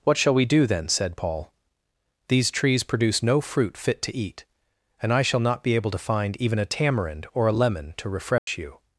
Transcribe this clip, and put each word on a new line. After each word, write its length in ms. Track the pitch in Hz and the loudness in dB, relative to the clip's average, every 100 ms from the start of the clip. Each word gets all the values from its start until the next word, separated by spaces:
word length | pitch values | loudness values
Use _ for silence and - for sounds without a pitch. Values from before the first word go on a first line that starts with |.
"What 140 | - 147 | 2 2
shall 160 | 147 | 4
we 120 | 131 | 4
do 200 | 123 151 | 4 4
then," 240 | 127 90 80 | 4 0 -2
said 300 | - 92 85 | -2 -2 -4
Paul; 340 | 90 80 80 _ _ _ _ _ _ _ - | -6 -6 -10 _ _ _ _ _ _ _ 0
"these 220 | 127 120 | 2 2
trees 340 | - 143 127 | 0 2 2
produce 380 | - 113 113 - | 0 0 2 2
no 200 | 113 147 | 2 0
fruit 340 | - - 104 - | 0 -2 -2 0
fit 260 | - - | -4 -2
to 120 | - - | -6 -6
eat; 300 | 95 - - _ _ _ _ _ | -8 -10 -20 _ _ _ _ _
and 100 | 113 | 0
I 100 | 123 | 2
shall 200 | 135 127 | 2 2
not 200 | 117 123 | 0 0
be 140 | 127 117 | 0 0
able 160 | 107 | 0
to 140 | 95 - | -4 -2
find 320 | 107 101 98 | -2 -2 -2
even 200 | 120 110 | -2 0
a 80 | 104 | -2
tamarind 600 | - 147 123 85 76 - | 0 0 0 -2 -8 -6
or 140 | 127 113 | 0 2
a 100 | 110 | 4
lemon 360 | 123 87 76 - | 2 0 -8 -10
to 100 | 101 | -6
refresh 500 | 95 - 123 - - | -6 -2 -2 -2 -8
you." 220 | 73 - _ | -10 -14 _